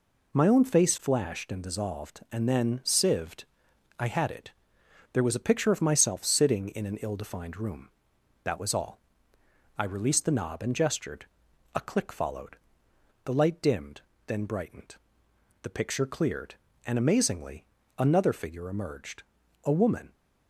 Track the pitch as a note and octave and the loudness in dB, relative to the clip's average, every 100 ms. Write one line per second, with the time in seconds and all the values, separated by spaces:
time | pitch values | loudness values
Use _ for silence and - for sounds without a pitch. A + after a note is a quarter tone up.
0 | _ _ _ C#3 E3 B3+ B3+ E3+ - - | _ _ _ 4 6 6 6 4 4 2
1 | - C3 F2 - - F#2 F2+ F2 G2+ D2 | 0 0 0 -8 -8 -8 -6 -4 -4 -6
2 | - - - A#2 A#2 B2+ A#2 B2 - - | -12 -16 -8 -2 2 2 2 -2 0 2
3 | F#3+ G#2+ D#2+ - - _ _ _ _ - | 2 0 -2 -14 -20 _ _ _ _ -6
4 | A#2+ E3+ D3 - - _ _ _ _ - | -4 -2 -2 -4 -16 _ _ _ _ -20
5 | _ C3 B2 A2 - A3+ A3 G3 D#3 D3+ | _ 2 2 2 2 2 2 2 2 4
6 | - F#2 - - D3 G#2 F#2+ G#2+ G2+ G#2 | 2 0 -2 4 4 4 -2 -6 -6 -4
7 | G#2+ G2+ G#2 F#2+ E2+ F2 A2 C#2+ C2 _ | -6 -6 -6 -8 -8 -6 -8 -8 -16 _
8 | _ _ _ _ F2+ E2 G2+ G#2 - - | _ _ _ _ -6 -4 -4 -4 -6 -14
9 | _ _ _ _ _ _ _ - G#2 G2 | _ _ _ _ _ _ _ -6 -4 0
10 | A#2 D3+ - C3 E2 D#2+ G#2+ C3 D#3 - | 2 2 2 0 -2 -4 -4 0 0 0
11 | - D2 - _ _ _ _ - - G3+ | -8 -14 -16 _ _ _ _ -6 -2 -4
12 | - - D2+ C2+ C2+ - _ _ _ _ | -4 -6 -4 -4 -14 -20 _ _ _ _
13 | _ _ - C3 D#3 E3 D3+ G2+ C#2+ C#2+ | _ _ -2 2 2 2 0 0 -4 -18
14 | _ _ - G#2+ G#2 G#2 E2 - - - | _ _ -6 -4 -2 -4 -6 -14 -20 -20
15 | _ _ _ _ _ _ - - A2+ - | _ _ _ _ _ _ -10 -6 -4 -2
16 | C3 - D3 C#2+ C2+ - _ _ - A#2+ | -4 0 -2 -2 -10 -20 _ _ -4 0
17 | B2+ A#3 - F2 C#2 C#2+ _ _ _ - | 4 4 2 -4 -8 -14 _ _ _ 0
18 | C3+ E3+ F#3+ - E2 E2 F2+ G2+ F2+ C#2 | 4 4 4 -2 -8 -8 -8 -6 -6 -10
19 | - - _ _ _ _ D3 D#3 A#3 - | -16 -18 _ _ _ _ 0 4 4 2
20 | - _ _ _ | -6 _ _ _